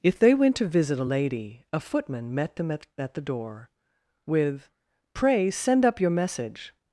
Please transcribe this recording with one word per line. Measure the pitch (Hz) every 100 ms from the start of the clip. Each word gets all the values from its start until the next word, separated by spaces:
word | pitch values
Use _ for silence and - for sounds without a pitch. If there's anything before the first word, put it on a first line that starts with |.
If | 175 -
they | 226
went | 269 269
to | 262 202
visit | 170 147 135
a |
lady, | 131 135 143 120 107 117 _
a | 151
footman | - 294 - 123 117
met | 131 156
them | - 165
at | 151 - -
at | 135
the | -
door, | 143 127 113 107 117 _ _ _ _ _ -
with | 160 147 139 _ _ _ _ _
Pray | - 262 240 190
send | - - 262
up | 247 233
your | 180
message.' | 170 180 - 113 - - _ _